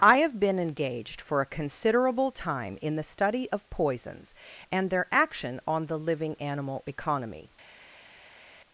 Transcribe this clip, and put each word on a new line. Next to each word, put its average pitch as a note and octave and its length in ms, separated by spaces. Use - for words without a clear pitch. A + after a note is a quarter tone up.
I A3+ 140
have C#4+ 220
been G3 180
engaged C#3 640
for C#3+ 200
a C3+ 40
considerable A#3+ 840
time B2 500
in D#3 140
the D#3 80
study A3 480
of - 180
poisons - 640
and F#3+ 180
their F3+ 220
action A3 560
on D#3+ 180
the D#3 140
living D#3 380
animal C#3+ 500
economy. A#2+ 640